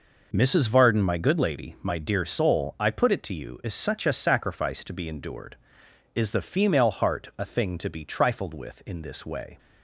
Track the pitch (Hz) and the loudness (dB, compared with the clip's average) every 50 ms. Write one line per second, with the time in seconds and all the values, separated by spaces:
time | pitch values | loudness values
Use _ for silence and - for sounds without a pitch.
0 | _ _ _ _ _ _ - 98 120 131 - 175 127 110 110 127 127 120 107 107 | _ _ _ _ _ _ 2 2 4 4 6 4 4 6 6 8 8 8 6 4
1 | 98 90 87 85 85 131 170 170 127 85 73 65 65 85 - - - 95 87 85 | 4 2 2 2 2 2 2 4 2 0 0 -4 -10 -12 -14 -8 -4 -4 -4 -4
2 | 78 - 104 95 85 - - - 156 156 113 80 71 71 - - 104 110 - - | -2 0 0 0 0 -2 -2 0 2 2 2 2 0 -4 -4 -2 -2 -2 2 2
3 | 240 247 - - - - 98 80 67 - 62 - - 117 - - - 208 214 - | 2 2 2 0 -2 -6 -6 -6 -6 -10 -10 -8 -6 -4 -2 -2 0 -2 -2 0
4 | - 156 131 - - 170 139 120 - 98 85 - 78 71 67 - - - 87 - | 0 0 0 2 2 2 2 2 0 -4 -4 -2 -2 -2 -2 -6 -10 -8 -8 -6
5 | 85 80 78 73 69 82 62 57 50 - - _ _ _ _ - - - _ _ | -6 -6 -6 -6 -8 -8 -10 -10 -12 -16 -18 _ _ _ _ -20 -20 -20 _ _
6 | _ _ _ 117 113 - - 104 - - - 185 208 208 170 135 123 110 98 - | _ _ _ -2 -2 0 0 -2 -4 -2 -2 0 2 4 4 4 4 4 2 2
7 | 113 92 78 64 - - _ - 101 - - 127 107 92 90 85 - 95 80 82 | 0 0 0 -2 -8 -14 _ -8 -8 -4 -2 -2 -2 -2 -2 -4 -4 -6 -6 -6
8 | 76 - - - 143 127 123 - 98 85 78 76 62 57 - - - - 92 85 | -10 -10 -2 0 0 0 0 -2 -6 -8 -6 -10 -12 -12 -14 -14 -10 -8 -8 -8
9 | 73 69 71 - - 82 78 65 53 - - - _ _ _ _ | -6 -8 -8 -8 -8 -6 -8 -8 -8 -10 -16 -20 _ _ _ _